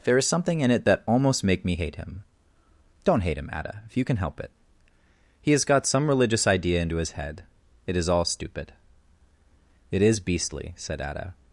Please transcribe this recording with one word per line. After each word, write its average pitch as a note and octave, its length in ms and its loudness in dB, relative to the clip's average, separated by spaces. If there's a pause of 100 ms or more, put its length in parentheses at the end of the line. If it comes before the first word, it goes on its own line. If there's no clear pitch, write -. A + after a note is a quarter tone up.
There B2+ 140 4
is C3 100 2
something E3+ 340 0
in B2 100 4
it A2+ 140 2
that G2 220 4
almost C3 360 2
make F#2+ 200 2
me F2 120 0
hate E2 240 -4
him." F#2 260 -12 (800)
"Don't D#3+ 160 2
hate E2+ 160 -2
him, C#2+ 160 -10
Ada G#2 340 -10
if - 100 -8
you B2+ 80 0
can B2+ 120 0
help F2 220 -4
it. - 120 -10 (920)
He D3 100 0
has C#3+ 140 4
got C#3 220 2
some C#3+ 200 2
religious B2 400 2
idea F2 340 2
into E2 160 -2
his D#2+ 160 -4
head. D#2 300 -12 (440)
It F2+ 100 -2
is F2 120 0
all F2 160 2
stupid." - 480 -8 (1160)
"It G2 120 2
is A2 180 4
beastly," E2+ 560 -4
said D2+ 240 -8
Ada. C#2+ 340 -8 (180)